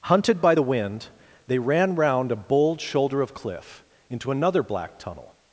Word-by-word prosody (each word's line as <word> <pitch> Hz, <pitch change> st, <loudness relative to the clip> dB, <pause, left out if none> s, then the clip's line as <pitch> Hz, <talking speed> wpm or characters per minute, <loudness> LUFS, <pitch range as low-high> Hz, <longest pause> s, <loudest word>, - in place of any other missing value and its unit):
Hunted 190 Hz, +2 st, +3 dB
by 170 Hz, -2 st, +6 dB
the 155 Hz, -2 st, +4 dB
wind, 110 Hz, -5 st, -3 dB, 0.4 s
they 130 Hz, 0 st, +1 dB
ran 165 Hz, +9 st, +1 dB
round 130 Hz, -5 st, +1 dB
a 120 Hz, -, -1 dB
bold 150 Hz, +8 st, +1 dB
shoulder 140 Hz, -2 st, -1 dB
of 130 Hz, -, -4 dB
cliff -, -, -12 dB, 0.2 s
into 125 Hz, +2 st, -7 dB
another 170 Hz, +7 st, +1 dB
black -, -, -8 dB
tunnel. -, -, -15 dB
140 Hz, 175 wpm, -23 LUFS, 125-165 Hz, 0.4 s, by